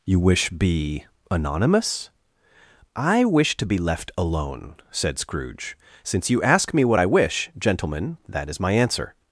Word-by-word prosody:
"You 95 Hz, -1 st, +3 dB
wish 90 Hz, 0 st, +4 dB
be 80 Hz, -5 st, -2 dB, 0.2 s
anonymous?" 90 Hz, -, +1 dB, 0.9 s
"I 245 Hz, -, +3 dB
wish 155 Hz, -11 st, +3 dB
to -, -, -3 dB
be 100 Hz, -, 0 dB
left 85 Hz, -2 st, -4 dB
alone," 80 Hz, -6 st, -4 dB, 0.2 s
said -, -, -2 dB
Scrooge. 65 Hz, -1 st, -7 dB, 0.3 s
"Since 95 Hz, +2 st, -2 dB
you 125 Hz, -1 st, +2 dB
ask 190 Hz, -1 st, +4 dB
me 150 Hz, -4 st, +4 dB
what 115 Hz, -3 st, +4 dB
I 90 Hz, -, +4 dB
wish, 95 Hz, -, +2 dB
gentlemen, 80 Hz, -, -2 dB
that 70 Hz, -1 st, -6 dB
is 75 Hz, -, -8 dB
my 90 Hz, +1 st, 0 dB
answer. 120 Hz, +2 st, +1 dB
90 Hz, 155 wpm, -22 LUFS, 80-125 Hz, 0.9 s, wish